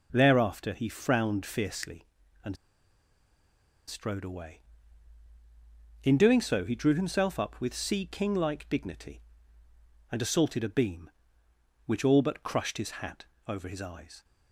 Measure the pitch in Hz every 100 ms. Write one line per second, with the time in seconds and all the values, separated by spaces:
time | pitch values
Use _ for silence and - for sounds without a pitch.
0 | _ 120 139 127 110 - 110 90 110 -
1 | - 120 110 104 - - 95 - - 82
2 | _ _ _ _ 107 95 _ _ _ _
3 | _ _ _ _ _ _ _ _ - -
4 | 113 98 92 90 80 78 - - - -
5 | - - - - - - - - - -
6 | 135 135 214 254 - 104 90 120 151 151
7 | 190 - 190 - 104 - 123 - - 202
8 | 185 - 202 196 160 147 - 143 95 76
9 | - - - - - - - - - -
10 | _ 117 117 175 151 123 110 139 110 85
11 | 82 _ _ _ _ _ _ _ - 110
12 | 135 139 127 - - 123 - - 104 -
13 | 95 - - _ - 98 90 95 95 85
14 | 78 - _ _ _